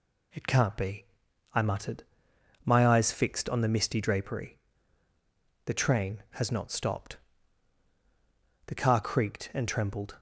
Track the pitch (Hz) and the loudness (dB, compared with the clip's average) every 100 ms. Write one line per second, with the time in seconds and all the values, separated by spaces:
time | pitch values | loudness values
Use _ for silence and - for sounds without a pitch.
0 | _ _ _ - - 131 104 - 95 101 | _ _ _ -12 0 2 2 0 -6 -6
1 | _ _ _ _ _ 117 110 101 - 117 | _ _ _ _ _ 0 0 -2 -6 -12
2 | - _ _ _ _ _ - 120 120 117 | -16 _ _ _ _ _ 4 6 8 6
3 | 110 - 117 - - 123 113 110 - 113 | 4 0 -2 -2 -4 0 0 0 0 -2
4 | 104 98 - 107 - _ _ _ _ _ | 0 -2 -2 -10 -10 _ _ _ _ _
5 | _ _ _ _ _ _ - 117 - 120 | _ _ _ _ _ _ -8 -2 2 2
6 | 95 104 - - 120 110 - - 113 101 | 0 -8 -14 -6 -4 -4 -6 -4 -4 -4
7 | - - _ _ _ _ _ _ _ _ | -10 -20 _ _ _ _ _ _ _ _
8 | _ _ _ _ _ _ - 131 135 117 | _ _ _ _ _ _ -14 0 2 2
9 | - - 107 - - - 113 - 101 104 | 2 0 0 -4 -8 -4 -2 -2 -4 -4
10 | 104 - | -10 -12